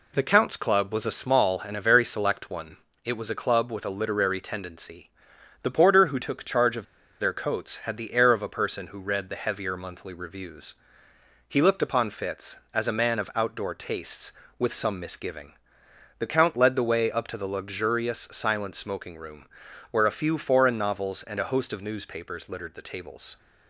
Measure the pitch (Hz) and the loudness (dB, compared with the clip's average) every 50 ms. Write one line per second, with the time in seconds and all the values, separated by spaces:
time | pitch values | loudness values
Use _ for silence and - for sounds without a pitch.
0 | _ _ - 147 131 - 202 208 226 - - - - 123 104 101 101 98 107 110 | _ _ -2 -2 2 6 6 6 6 6 -4 -4 0 2 4 2 2 2 -2 -2
1 | 104 117 - - - 127 131 131 107 92 95 90 - 104 104 104 98 113 117 123 | -2 -2 -4 -4 0 4 4 6 6 4 2 -2 -4 -6 -8 -2 4 6 6 8
2 | 117 - - 110 104 101 98 - - - 92 85 80 80 92 _ _ _ _ _ | 6 4 -2 0 0 0 0 0 -6 -8 -8 -8 -8 -10 -16 _ _ _ _ _
3 | _ 120 123 107 113 104 110 - - 127 120 117 117 123 117 101 - 104 98 98 | _ -6 -6 -4 -4 -6 -6 -2 2 2 2 2 2 0 -4 -4 -4 -4 -2 -2
4 | 110 107 104 104 98 95 95 95 - - - 104 95 87 85 - - - 82 87 | -2 0 2 2 2 2 0 -2 -4 -6 -8 -8 -8 -10 -12 -12 -14 -14 -14 -16
5 | - _ _ _ _ _ - - - - - _ - 131 - - 165 190 190 190 | -18 _ _ _ _ _ -20 -20 -20 -20 -20 _ -6 -2 4 6 6 8 8 8
6 | 190 143 139 123 - - 127 - - - - 123 120 120 113 117 101 _ _ _ | 6 6 2 -4 -4 -4 -8 -8 -8 -2 2 4 4 4 2 -2 -10 _ _ _
7 | _ _ _ _ 208 190 - - - 151 127 92 - - - - - 117 107 104 | _ _ _ _ -2 -2 -2 0 -2 -2 -2 -2 -4 -8 -10 -8 -6 -8 -6 -6
8 | 113 101 104 123 123 123 120 101 104 95 - 110 104 98 - - 92 87 - 101 | -8 -2 4 6 6 6 6 4 0 -6 -2 -2 -2 -2 -2 -8 -10 -10 -12 -8
9 | 92 98 101 101 95 92 95 - - 110 101 95 95 92 92 90 92 92 90 - | -4 -2 -2 -2 -2 -4 -10 -4 -4 -4 -4 -2 -4 -6 -6 -6 -8 -10 -10 -10
10 | - 95 90 82 90 85 92 98 95 85 78 76 - - - _ _ _ _ - | -12 -12 -10 -10 -10 -10 -10 -10 -10 -10 -12 -14 -16 -18 -18 _ _ _ _ -20
11 | _ _ _ _ _ _ _ _ _ _ - 139 151 185 190 - 156 - - 127 | _ _ _ _ _ _ _ _ _ _ 2 6 6 6 4 2 -2 0 2 0
12 | 117 107 - - 101 90 82 - - - - - _ _ - 113 110 120 107 110 | 0 0 -4 -6 -6 -6 -6 -8 -12 -14 -14 -16 _ _ -4 0 0 0 0 2
13 | 117 120 117 110 98 - - 113 113 113 - - 101 90 87 - - - 117 92 | 2 2 2 0 -4 -4 -2 -2 -2 -2 -2 -4 -4 -4 -6 -8 -6 -6 -6 -6
14 | - - - - - - - - - - _ _ 123 117 - - - 113 98 90 | -6 -10 -12 -12 -12 -14 -14 -18 -20 -20 _ _ -2 0 0 0 -2 -2 -2 -2
15 | 87 82 - - - 92 80 76 71 71 _ _ _ _ _ _ _ _ - - | -6 -8 -8 -6 -8 -8 -8 -8 -14 -16 _ _ _ _ _ _ _ _ -20 -20
16 | - _ _ _ - - - 160 160 170 - 123 127 131 131 127 120 113 117 117 | -20 _ _ _ -6 0 4 4 4 4 4 4 4 4 4 2 2 2 2 2
17 | 113 113 - 117 113 - - 104 101 95 98 98 95 98 98 95 107 110 117 117 | 2 2 0 -2 -4 -4 -6 -6 -4 -2 -2 -4 -4 -6 -4 -2 0 0 0 0
18 | 117 120 117 - - - - - - 110 107 104 101 98 90 - - 104 98 95 | 0 -2 -4 -4 -6 -8 -6 -2 0 0 0 0 -2 -4 -6 -6 -6 -4 -6 -6
19 | - 90 85 80 80 78 76 73 71 _ - - - - - - - - - 110 | -8 -12 -12 -12 -12 -12 -14 -16 -20 _ -20 -20 -20 -20 -20 -20 -16 -2 2 4
20 | 107 107 - - 151 156 160 147 - - 131 131 131 127 120 107 104 104 101 - | 4 4 2 2 0 0 0 -2 2 4 6 6 6 4 4 0 -2 -2 -2 -2
21 | 98 98 95 - - - 104 101 92 - - 131 120 - - 95 98 107 110 104 | -4 -4 -4 -6 -8 -6 -4 -4 -2 0 0 -2 -2 -2 -6 -6 -6 -6 -6 -6
22 | - - - 82 85 - 90 82 - - 95 87 87 80 _ - - - - 92 | -8 -10 -10 -12 -10 -8 -10 -10 -8 -10 -10 -10 -10 -12 _ -14 -12 -10 -10 -10
23 | 85 76 - - - - - _ _ _ _ _ _ | -10 -12 -14 -12 -12 -12 -12 _ _ _ _ _ _